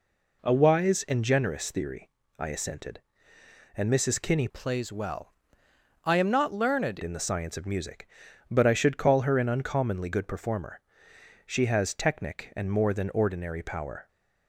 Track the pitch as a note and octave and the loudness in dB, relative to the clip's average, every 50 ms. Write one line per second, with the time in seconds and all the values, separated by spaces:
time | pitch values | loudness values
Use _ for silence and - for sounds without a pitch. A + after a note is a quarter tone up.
0 | _ _ _ _ _ _ _ _ - A#2+ B2 C3+ D3 D#3 D#3+ E3 F3+ F#3+ F#3+ - | _ _ _ _ _ _ _ _ 2 2 6 8 8 6 6 6 4 2 2 0
1 | - - C3+ B2 A2+ A#2 C3 C3+ B2+ G2 D2+ C#2 - - - G2+ D2+ C#2 C2 - | 0 0 0 0 4 4 4 4 2 0 -2 -4 -8 -6 -4 -4 -4 -4 -6 -10
2 | - _ _ _ _ _ _ - C#2+ D#2 D2 - - - - - - - - - | -14 _ _ _ _ _ _ -8 -6 -6 -4 -6 -6 -8 -8 -10 -12 -14 -14 -14
3 | _ _ _ _ _ _ - - - - - - - _ - - G2+ A2 B2+ C3 | _ _ _ _ _ _ -20 -20 -20 -20 -20 -20 -20 _ -4 -2 2 2 2 2
4 | - C3 - - - - E3+ D#3 B2+ - - - - C3+ B2+ B2 A#2 - G#2 G#2 | 2 0 -2 -2 0 0 0 0 0 -2 -6 -8 -6 -4 -4 -4 -4 -6 -8 -8
5 | G#2 F#2 C#2+ - - _ _ _ _ _ _ _ _ _ _ _ _ _ _ _ | -6 -6 -6 -8 -10 _ _ _ _ _ _ _ _ _ _ _ _ _ _ _
6 | _ E3 E3+ F3+ F#3 G3 A3+ C4+ D4 - - G3+ A3+ B3 C#4 C#4 G#3 B2 G2 - | _ 2 2 4 4 4 2 2 0 0 -2 -2 0 0 0 0 -2 -4 -4 -4
7 | E2+ E2+ E2+ E2 - - G2 F2 E2+ E2 - G2 F2+ G2 G2+ F#2+ D#2 B1 - _ | -6 -6 -6 -6 -4 -2 -2 -2 -4 -6 -8 -8 -6 -4 -4 -4 -4 -6 -12 _
8 | - _ _ - - - - _ _ _ A#2+ B2+ A#2 A#2 A#2 - - D3 C#3 - | -20 _ _ -20 -20 -20 -20 _ _ _ 2 4 4 4 4 4 2 2 2 4
9 | - C#3+ C3+ C3+ B2 C#3 C#3 C3 A#2+ A#2+ A#2+ C3 C3 - - C#3 C3 A#2 G2 F#2 | 4 4 4 4 2 2 2 2 2 0 0 -2 -4 -2 -2 0 0 0 -2 -2
10 | F2+ F2+ F2 G#2 F#2 - F#2+ F2+ - A#2 A2 G#2 D#2 - - - _ _ _ _ | -4 -2 -2 -4 -4 -4 -10 -6 -4 -4 -4 -4 -6 -10 -14 -18 _ _ _ _
11 | _ - - - - - - _ _ - - - B2+ A#2 A#2 G#2+ G2 - - - | _ -20 -20 -20 -20 -20 -20 _ _ -4 0 0 2 4 4 2 2 0 -4 0
12 | - D#3 - - - D2+ - - - - - - G2+ F#2+ G2+ G#2+ G#2+ G#2 G2 G2+ | -2 -2 -2 -2 -8 -8 -8 -10 -16 -12 -8 -6 -4 0 2 2 2 2 2 0
13 | F#2+ G2 - A2 G#2+ G2+ F#2 F2 F2 E2+ E2 E2 - - - E2 D2+ C#2 A1+ - | -4 -2 0 2 2 2 0 -2 -6 -6 -6 -6 -8 -8 -8 -8 -6 -8 -10 -12
14 | - _ _ _ _ _ _ _ _ | -16 _ _ _ _ _ _ _ _